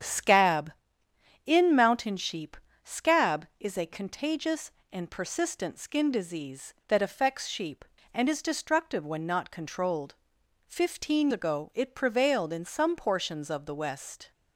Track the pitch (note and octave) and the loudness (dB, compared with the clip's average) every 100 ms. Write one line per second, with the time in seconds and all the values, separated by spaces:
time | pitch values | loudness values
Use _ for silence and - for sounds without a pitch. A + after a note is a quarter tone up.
0 | - - - G3 F#3+ D#3 D#3 - _ _ | -6 -2 6 8 8 4 -2 -18 _ _
1 | _ _ _ _ - E4 F4+ C#4 A#3 A#3 | _ _ _ _ 4 6 6 6 6 4
2 | A3 F#3+ - E3 D#3 - _ _ - - | -2 -6 -6 -8 -10 -16 _ _ -14 -2
3 | - E4 G#3+ D3+ - _ G#3 F#3+ E3 - | 4 4 4 0 -4 _ -6 -4 -6 -8
4 | G3 - D4 D#4 D#4+ D#4+ - _ _ F#3 | -10 -6 -4 -2 -2 -4 -6 _ _ -10
5 | F3 - F3+ - E4+ - F3 - - D4 | -10 -8 -6 -4 -4 -4 -8 -8 -6 0
6 | D4+ B3 F3 E3+ C#3 C3+ - _ - G#3 | 0 0 -4 -8 -8 -12 -16 _ 0 0
7 | G3 - C4+ C4 - - E3+ C3+ - _ | 0 0 0 0 -10 -6 -8 -8 -20 _
8 | _ - B3+ D4+ - - - D#4 E4 G3+ | _ -2 0 0 -2 -4 0 0 0 -6
9 | D3 D#3 E3 F3 - - D#3 - F#3 D#3+ | -4 -6 -2 -2 -4 -12 -10 -4 -2 -2
10 | C#3 _ _ _ _ _ _ - F4 - | -6 _ _ _ _ _ _ -2 -2 -2
11 | - D4+ D4 A#3 E3 D3 D#3 - C4 - | 0 2 2 0 0 -2 -4 -4 -4 -2
12 | C4 A3+ C#4 C4 D#3+ E3 F3 - D#4+ E4+ | 0 2 2 2 -2 -6 -6 0 0 0
13 | A3 F#3+ - D#3 D3 D3 D3 D3 D3+ C3+ | 0 -2 -2 -8 -6 -6 -6 -6 -6 -6
14 | - - - _ _ | -12 -18 -20 _ _